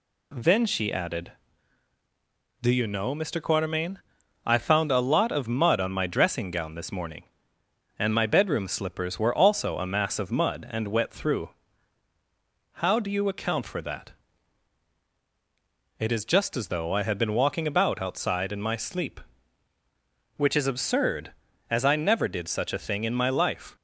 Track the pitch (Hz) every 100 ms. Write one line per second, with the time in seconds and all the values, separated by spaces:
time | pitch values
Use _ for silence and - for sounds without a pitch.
0 | _ _ _ 139 117 214 233 - 107 87
1 | 85 85 87 - _ _ _ _ _ _
2 | _ _ _ _ _ _ 120 123 113 101
3 | 104 151 156 170 - 156 156 156 170 196
4 | _ _ _ _ - 120 - 160 156 127
5 | 127 160 226 147 113 123 165 107 92 95
6 | 92 110 143 - 95 85 80 80 - 95
7 | 85 80 - _ _ _ _ _ _ -
8 | 107 110 110 160 202 127 95 - 95 -
9 | 90 - 110 - 190 208 95 85 92 101
10 | 98 - 95 123 156 76 - 113 104 110
11 | - - 151 117 82 _ _ _ _ _
12 | _ _ _ _ _ _ _ - 175 226
13 | 202 202 202 190 - 156 - 87 76 73
14 | - - _ _ _ _ _ _ _ _
15 | _ _ _ _ _ _ _ _ _ _
16 | 107 113 - 185 - 131 104 87 82 98
17 | 101 101 110 107 139 - 156 151 185 101
18 | 95 - 110 90 95 101 107 113 - 180
19 | 160 - - _ _ _ _ _ _ _
20 | _ _ _ - 143 151 139 127 - 269
21 | 160 78 78 - _ _ _ 117 131 151
22 | 165 214 113 90 85 - 90 98 - 101
23 | 113 123 127 135 170 85 - -